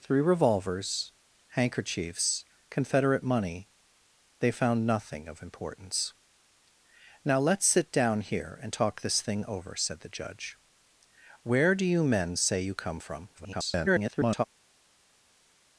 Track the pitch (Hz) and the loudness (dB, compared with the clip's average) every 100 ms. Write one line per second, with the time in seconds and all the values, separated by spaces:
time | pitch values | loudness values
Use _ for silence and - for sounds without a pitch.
0 | - 135 156 175 135 101 95 92 98 - | 2 4 4 6 6 4 0 -6 -4 -6
1 | - _ _ _ _ - 123 - 104 - | -8 _ _ _ _ 0 0 0 -4 -4
2 | 85 - - - - _ _ - 131 139 | -6 -2 -2 -2 -8 _ _ -4 2 2
3 | 135 135 127 123 95 87 98 _ _ _ | 4 0 0 0 -2 -6 -14 _ _ _
4 | _ _ _ _ 123 - 123 117 113 110 | _ _ _ _ -2 2 0 2 2 0
5 | - 76 82 76 87 - 82 - 95 - | -2 -14 -12 -14 -16 -10 -10 -10 -6 -6
6 | - - _ _ _ _ _ _ _ _ | -6 -10 _ _ _ _ _ _ _ _
7 | - - 147 135 143 196 - 185 175 143 | -20 -8 0 2 2 2 4 2 2 2
8 | 120 107 98 95 80 - 117 - 107 - | 2 2 -2 -4 -4 -10 -12 0 0 0
9 | 104 - - 104 104 98 - - - 78 | -2 -2 -2 -4 -4 -8 -8 -6 -6 -6
10 | - - - - - - _ _ _ _ | -12 -10 -12 -10 -14 -16 _ _ _ _
11 | _ _ - - 120 123 170 190 185 175 | _ _ -20 -14 0 4 4 4 2 2
12 | 151 107 85 90 - 95 95 95 - 82 | 4 2 2 0 0 0 -2 -4 -6 -8
13 | - 76 95 - 101 92 - 90 85 95 | -10 -12 -12 -16 -10 -6 -2 0 2 2
14 | 107 - 120 107 117 _ _ _ _ _ | 0 0 0 2 -4 _ _ _ _ _
15 | _ _ _ _ _ _ _ | _ _ _ _ _ _ _